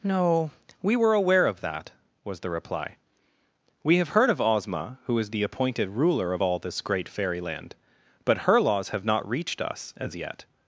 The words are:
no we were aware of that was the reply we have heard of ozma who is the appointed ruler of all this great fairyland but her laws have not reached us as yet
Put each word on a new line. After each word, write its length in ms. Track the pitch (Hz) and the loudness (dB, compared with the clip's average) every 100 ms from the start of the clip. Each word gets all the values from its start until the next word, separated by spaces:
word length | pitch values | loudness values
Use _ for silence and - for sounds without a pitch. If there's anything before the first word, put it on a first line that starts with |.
no 480 | 196 190 175 165 156 - - _ | 0 2 2 2 0 -8 -20 _
we 140 | 190 | 0
were 180 | 240 226 | 2 4
aware 320 | 214 185 185 | 4 4 4
of 160 | 143 95 | 4 0
that 300 | 85 78 - _ _ _ | -6 -6 -10 _ _ _
was 160 | 104 92 | -10 -6
the 100 | 92 | -4
reply 480 | 82 - 85 73 - _ _ _ _ _ _ _ _ | -4 -4 -6 -6 -12 _ _ _ _ _ _ _ _
we 140 | 147 175 | 2 2
have 120 | 160 | 2
heard 200 | 208 254 | 2 4
of 120 | 147 | 4
ozma 580 | 113 110 104 85 87 131 | 2 2 0 -4 -6 -8
who 120 | - 117 | -2 -2
is 120 | 107 | 0
the 140 | 107 | -2
appointed 460 | 101 - 131 120 98 | -2 0 -2 0 -4
ruler 440 | 104 165 139 90 | 0 2 2 0
of 100 | 90 | 0
all 180 | 92 90 | 0 0
this 220 | 92 - | -2 -8
great 280 | - 95 87 | -2 -4 -2
fairyland 680 | - 95 87 87 76 85 - _ _ _ _ | -4 -4 -2 -6 -8 -12 -20 _ _ _ _
but 140 | - 107 | 0 2
her 220 | - 233 | 4 4
laws 280 | 147 101 95 | 4 0 -2
have 160 | 101 | -4
not 220 | 104 107 101 | 0 0 0
reached 340 | 131 175 - | -6 -4 -4
us 320 | - - - - | -6 -6 -12 -10
as 180 | - | -8
yet 300 | 87 76 - - _ | -6 -8 -10 -18 _